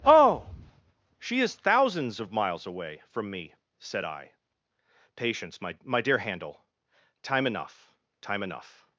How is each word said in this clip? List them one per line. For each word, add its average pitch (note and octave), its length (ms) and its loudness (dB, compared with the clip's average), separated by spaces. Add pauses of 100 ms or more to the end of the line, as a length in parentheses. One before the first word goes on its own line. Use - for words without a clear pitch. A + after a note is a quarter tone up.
"Oh! C4+ 440 8 (720)
She B3 220 -2
is A#3 140 0
thousands F#3 640 0
of G#2 120 -8
miles G2 340 -2
away, F2 420 -10
from G#2+ 220 -8
me," F2+ 240 -12 (240)
said - 260 -8
I. D2 300 -10 (840)
"Patience, A2 440 -6
my F2+ 240 -8
my B2 160 -2
dear B2 200 0
Handel: F2 460 -10 (560)
time C3+ 240 -2
enough, - 520 -8 (240)
time G2+ 200 -6
enough. - 460 -14 (100)